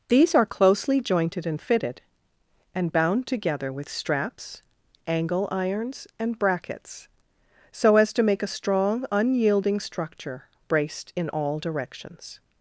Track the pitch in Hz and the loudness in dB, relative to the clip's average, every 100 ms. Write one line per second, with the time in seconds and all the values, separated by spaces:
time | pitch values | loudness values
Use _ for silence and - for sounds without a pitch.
0 | _ 247 330 302 214 - 190 202 - 269 | _ 4 6 4 2 4 4 4 2 0
1 | - 180 165 175 165 156 - 233 127 - | 2 0 0 -2 -4 -6 0 0 0 -8
2 | _ _ _ _ _ _ _ 185 175 165 | _ _ _ _ _ _ _ -4 0 2
3 | 160 220 254 240 175 147 135 135 147 - | 2 0 -2 -2 -2 -2 -6 -8 -10 -8
4 | - 143 156 - - - _ _ _ _ | -4 -2 -4 -10 -18 -18 _ _ _ _
5 | - 165 165 175 196 190 185 202 240 269 | -4 -2 0 -2 -2 -2 -2 -4 -6 -10
6 | - _ 226 226 196 180 - 117 - - | -18 _ -6 0 0 0 -4 -12 -12 -20
7 | - _ _ _ _ _ _ - 226 214 | -20 _ _ _ _ _ _ 2 6 6
8 | 214 - 220 202 202 - - 196 196 226 | 4 2 2 2 -2 -4 0 2 2 -2
9 | 262 202 240 254 220 202 202 202 - - | -2 0 2 2 2 2 2 -2 -4 -6
10 | 160 - 147 127 - _ _ 156 151 - | -8 -8 -12 -12 -14 _ _ 0 0 -8
11 | - - 165 156 143 151 165 156 127 - | -10 -6 -4 -2 -4 -4 -4 -6 -6 -12
12 | - 175 - - _ _ | -18 -18 -20 -20 _ _